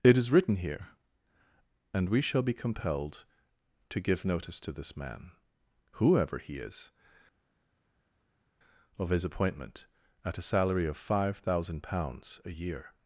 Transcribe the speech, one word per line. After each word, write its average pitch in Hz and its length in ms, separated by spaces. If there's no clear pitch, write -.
"It 123 140
is 120 140
written 147 240
here, 87 320
and 92 160
we 117 120
shall 139 200
be 127 140
compelled 76 720
to - 100
give 90 260
notice 87 360
to - 100
this 73 260
man, 67 340
whoever 107 480
he 71 180
is, - 340
of 90 100
his 87 160
appointment 71 600
at - 140
a 90 60
salary 92 420
of 76 100
five 101 440
thousand 87 420
pounds 73 640
a 90 60
year." 82 420